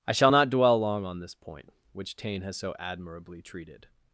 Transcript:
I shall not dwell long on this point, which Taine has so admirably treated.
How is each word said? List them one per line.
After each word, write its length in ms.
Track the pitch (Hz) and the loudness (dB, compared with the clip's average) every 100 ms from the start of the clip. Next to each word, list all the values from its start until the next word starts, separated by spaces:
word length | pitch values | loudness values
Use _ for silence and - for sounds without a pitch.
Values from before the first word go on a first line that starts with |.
| - | -4
I 60 | |
shall 180 | 117 135 | 4 6
not 200 | 143 143 | 6 4
dwell 300 | 127 123 117 | 4 6 6
long 260 | 107 104 95 | 2 -2 -4
on 140 | 90 | -8
this 160 | 87 - | -12 -16
point, 340 | - 73 - _ _ | -16 -16 -18 _ _
which 240 | - 95 - | -14 -12 -10
Taine 260 | 107 98 | -8 -6
has 140 | 95 92 | -8 -8
so 160 | 95 - | -10 -8
admirably 640 | 90 90 87 85 85 85 | -10 -10 -12 -14 -16 -18
treated. 460 | - 90 80 64 - _ _ | -14 -16 -16 -20 -20 _ _